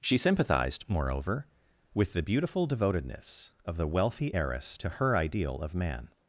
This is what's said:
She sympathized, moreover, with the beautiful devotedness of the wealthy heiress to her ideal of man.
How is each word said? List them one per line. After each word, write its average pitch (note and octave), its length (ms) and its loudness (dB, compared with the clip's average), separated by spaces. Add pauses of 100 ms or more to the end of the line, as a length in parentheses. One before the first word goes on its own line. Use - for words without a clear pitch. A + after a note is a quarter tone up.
She - 160 4
sympathized, F2 680 2
moreover, D#2 580 0 (480)
with G#2 200 2
the E2+ 100 0
beautiful D3+ 460 0
devotedness G2 840 -2 (140)
of F2 120 -4
the E2 100 0
wealthy F#2 480 0
heiress C2+ 440 -2
to - 120 -6
her B2+ 280 0
ideal D#2 460 -2
of D#2 120 -6
man. D2+ 340 -4 (200)